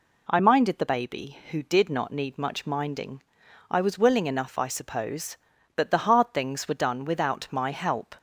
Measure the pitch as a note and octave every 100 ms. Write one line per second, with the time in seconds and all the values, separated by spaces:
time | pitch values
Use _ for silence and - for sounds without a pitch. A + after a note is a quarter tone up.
0 | _ _ - F3 G3+ C4+ A3 F3 D#3+ B2+
1 | B2 - C#3 - - D#3+ C3+ F3+ G3 C3
2 | A#2 C#3+ C#3 - C#3+ - - C#3+ D3 C#3
3 | - C3+ _ _ _ - _ F3+ G3 F#3+
4 | A#3 B3 D#3 C3+ C3 - B2+ - - B2+
5 | A2 D3+ - - _ _ _ - D3+ E3+
6 | F#3 A#3 A#3 C#3+ C3 C#3 - D3 C3+ B2
7 | C#3 E3 D3 - - C3+ C3 D3+ F3+ A#2+
8 | - -